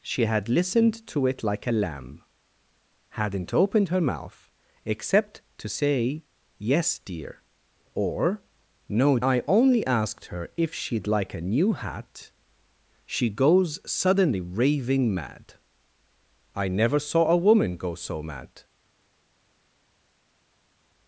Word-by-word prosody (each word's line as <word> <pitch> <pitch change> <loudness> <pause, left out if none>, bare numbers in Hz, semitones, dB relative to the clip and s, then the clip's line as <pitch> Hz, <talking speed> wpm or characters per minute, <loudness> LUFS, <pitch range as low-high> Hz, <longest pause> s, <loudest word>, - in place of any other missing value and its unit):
She 120 - -1
had 110 -1 -1
listened 225 - +2
to 145 - 0
it 130 -1 -3
like 105 +2 -3
a - - +1
lamb, 80 - -4 0.9
hadn't 100 -4 -4
opened 200 0 +3
her 185 +1 +1
mouth 145 -7 -5 0.3
except 200 - 0 0.2
to 105 - -8
say 145 +3 -1 0.3
'yes, 140 +11 +1
dear,' 85 -5 -11 0.5
or - - -1 0.5
'no, 130 +4 +3
I 130 -1 +1
only 240 +3 +4
asked 110 -5 -1
her 85 -1 -8
if 165 -1 -1
she'd 115 -3 -4
like 105 -2 -1
a - - -7
new 140 - +1
hat, - - -10 0.7
she 120 -3 -1
goes 160 - +3
suddenly 185 - +2
raving 125 +4 +1
mad. 80 -7 -9 1.0
I 100 -1 -1
never 115 +10 +2
saw 165 +3 +2
a 175 - +6
woman 175 - +4
go 85 -1 -5
so 85 -2 -6
mad." 75 -5 -12
125 Hz, 120 wpm, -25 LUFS, 100-170 Hz, 1.0 s, a